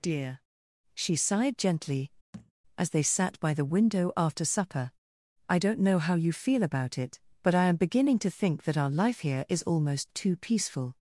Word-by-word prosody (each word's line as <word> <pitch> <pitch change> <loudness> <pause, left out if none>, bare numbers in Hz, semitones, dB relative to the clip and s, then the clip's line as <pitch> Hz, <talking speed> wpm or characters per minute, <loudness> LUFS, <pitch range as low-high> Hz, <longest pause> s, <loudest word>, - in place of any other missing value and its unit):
Dear," 135 -6 -4 0.6
she 175 - 0
sighed 230 - +1
gently, 155 -7 -1 0.7
as 180 -3 -1
they 155 - +2
sat 185 +6 +1
by 155 -2 0
the 145 -1 -1
window 185 +2 +2
after 165 -1 0
supper," 145 -8 -1 0.6
I 180 - +3
don't 200 +5 +1
know 195 -1 +4
how 175 +1 +1
you 165 0 +1
feel 260 +7 0
about 135 -5 -2
it, 130 +1 -6 0.2
but 180 -1 +3
I 180 0 +5
am 175 -1 +4
beginning 245 +8 +3
to 195 -2 -1
think 165 -2 -2
that 155 -1 -1
our 140 -2 +1
life 220 +11 +1
here 135 -3 -3
is 175 -3 0
almost 150 -4 -1
too 190 -4 0
peaceful. 155 - -3
170 Hz, 185 wpm, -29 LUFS, 145-195 Hz, 0.7 s, I